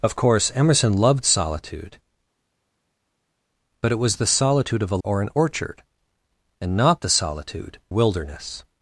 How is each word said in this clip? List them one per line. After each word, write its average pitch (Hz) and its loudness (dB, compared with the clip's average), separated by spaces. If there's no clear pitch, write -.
Of 110 -2
course, 117 2
Emerson 135 4
loved 123 2
solitude, - -2
but 117 0
it 113 0
was 117 0
the 110 0
solitude 135 2
of 98 -2
a 95 -2
or 101 -2
an 101 -2
orchard, - -4
and 92 -2
not 151 2
the - -4
solitude - -6
wilderness. 92 -2